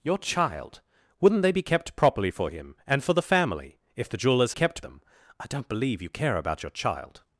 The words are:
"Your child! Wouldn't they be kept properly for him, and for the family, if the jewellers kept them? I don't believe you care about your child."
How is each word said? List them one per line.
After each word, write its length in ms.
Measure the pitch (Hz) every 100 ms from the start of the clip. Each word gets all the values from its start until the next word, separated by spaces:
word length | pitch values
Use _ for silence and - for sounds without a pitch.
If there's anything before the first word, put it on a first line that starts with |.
"Your 140 | 151 196
child! 640 | - - 165 - - - _ _ _ _
Wouldn't 220 | 190 214
they 100 | 185
be 100 | 190
kept 340 | - 165 -
properly 360 | - 139 - 95
for 180 | - 82
him, 260 | 78 71 - -
and 160 | 139
for 100 | 156
the 80 | 170
family, 560 | - 185 160 78 69 _ _
if 140 | - -
the 80 | 107
jewellers 360 | 127 127 120
kept 340 | - 165 -
them? 200 | - 65 _ _ _ _
I 80 | -
don't 220 | 143 -
believe 340 | 107 135 101
you 60 | 85
care 280 | - 147 90
about 260 | 80 78
your 80 | 82
child." 520 | - 123 73 67 - _